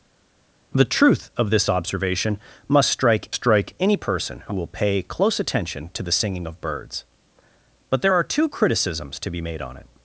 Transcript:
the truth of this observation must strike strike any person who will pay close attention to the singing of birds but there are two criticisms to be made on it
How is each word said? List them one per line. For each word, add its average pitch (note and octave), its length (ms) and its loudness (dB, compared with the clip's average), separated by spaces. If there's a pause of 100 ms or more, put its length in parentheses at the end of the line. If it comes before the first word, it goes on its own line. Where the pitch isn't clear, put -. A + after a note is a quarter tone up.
(760)
the C3 100 6
truth - 520 4
of G#2+ 140 2
this G#2 180 2
observation F#2 680 -2 (280)
must C#3 220 4
strike A2+ 420 2
strike G#2+ 480 2
any G3+ 160 4
person - 500 -6
who G#2 80 -6
will F2 140 -2
pay G2+ 340 0
close - 380 -2
attention F2+ 540 -4
to G2 100 -6
the F2 80 -4
singing F#2 340 -2
of D#2+ 160 -10
birds C#2 440 -8 (840)
but C3 120 0
there F#3+ 120 2
are F3 100 4
two D4 280 0
criticisms E2+ 680 -2
to F#2+ 100 -4
be E2+ 100 -4
made E2 220 -6
on B1+ 160 -10
it - 80 -20 (180)